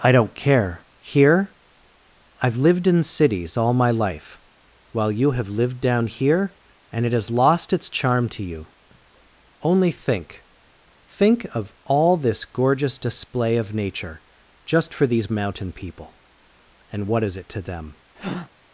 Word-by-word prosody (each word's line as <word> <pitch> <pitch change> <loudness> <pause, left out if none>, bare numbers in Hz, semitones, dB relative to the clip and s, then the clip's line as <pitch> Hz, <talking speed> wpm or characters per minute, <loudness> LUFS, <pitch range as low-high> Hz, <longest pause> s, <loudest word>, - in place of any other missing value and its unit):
"I 125 - +7
don't 120 -5 +5
care. 100 - +1
Here 160 +8 +4 0.9
I've 125 -2 0
lived 175 +7 +3
in 175 -2 +5
cities 105 - +1
all 115 +1 +2
my 125 -1 +3
life, 105 -9 -4 0.5
while 110 -2 0
you 130 +7 +2
have 125 -5 -4
lived 120 +5 -2
down 120 -3 +1
here, 150 - 0 0.4
and 115 +1 -2
it 120 - 0
has 115 -2 -1
lost 140 +10 +3
its 180 - 0
charm 125 -3 +1
to 105 - -9
you. 80 -4 -10 0.9
Only 180 +2 +3
think 110 - -5 0.6
think 225 +4 +2
of 105 -4 -6
all 160 +6 +4
this 115 -9 -1
gorgeous 135 +1 0
display 120 -1 -1
of 110 -2 -3
nature 95 -6 -6 0.4
just 165 0 +1
for 145 - +3
these 115 -4 -1
mountain 100 -4 -4
people, 90 -1 -15 0.7
and 105 -1 -6
what 115 -1 +1
is 95 -2 -4
it 90 -2 -13
to 105 - -6
them 85 -4 -12
120 Hz, 145 wpm, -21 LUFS, 105-140 Hz, 0.9 s, I